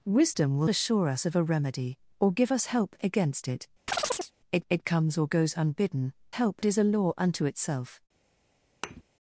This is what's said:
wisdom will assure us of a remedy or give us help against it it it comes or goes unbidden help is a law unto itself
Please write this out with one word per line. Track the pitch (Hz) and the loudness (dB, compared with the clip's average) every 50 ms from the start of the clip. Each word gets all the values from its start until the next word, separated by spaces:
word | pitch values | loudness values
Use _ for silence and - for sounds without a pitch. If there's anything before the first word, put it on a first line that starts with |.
| _ | _
wisdom | 202 196 254 330 320 - - 156 135 139 | 2 2 4 2 2 2 0 2 2 2
will | 143 156 185 | 2 2 0
assure | 214 - - - 233 208 180 | 0 0 0 0 0 2 2
us | 147 131 131 - | 0 0 -2 -4
of | 175 160 | 0 0
a | 175 | 0
remedy | 165 156 160 156 143 135 - 139 127 123 131 _ - - - _ | 2 2 0 0 0 -2 -4 -4 -6 -6 -8 _ -18 -20 -2 _
or | 202 202 | 2 2
give | 175 240 247 226 | 4 2 2 2
us | 269 240 - | 2 -2 -2
help | - 240 247 202 - - _ | 0 0 0 0 -2 -4 _
against | - 190 - 214 180 143 135 - - | -4 0 0 2 0 0 -2 -4 -6
it | 131 127 - - _ - _ _ - - 698 - - - - - - _ _ _ _ | -6 -6 -6 -8 _ -20 _ _ -6 -4 -4 -4 -4 -4 -6 -6 -10 _ _ _ _
it | - 175 - _ | -4 -4 0 _
it | 180 170 _ | -2 -2 _
comes | - 175 165 160 160 147 | 0 2 2 2 2 0
or | 165 151 147 | 0 -2 2
goes | - 165 160 156 - | 2 2 2 0 0
unbidden | - 156 151 147 - 202 - - 135 127 135 - _ - - | 0 -2 -2 0 0 -2 -2 0 -4 -4 -4 -6 _ -20 -12
help | - - 247 208 180 - - | -4 0 0 0 0 0 0
is | 208 190 | 0 2
a | 220 208 | 4 2
law | 208 208 214 196 170 - | 2 2 2 2 0 0
unto | - 185 180 165 - 156 | 2 0 0 0 0 -2
itself | 143 - - - - 151 131 123 - - - _ _ _ _ _ _ _ _ _ _ _ _ _ _ _ _ - - - - _ _ _ _ | -2 -2 -4 -6 -4 -4 -4 -6 -8 -14 -20 _ _ _ _ _ _ _ _ _ _ _ _ _ _ _ _ -12 -12 -12 -20 _ _ _ _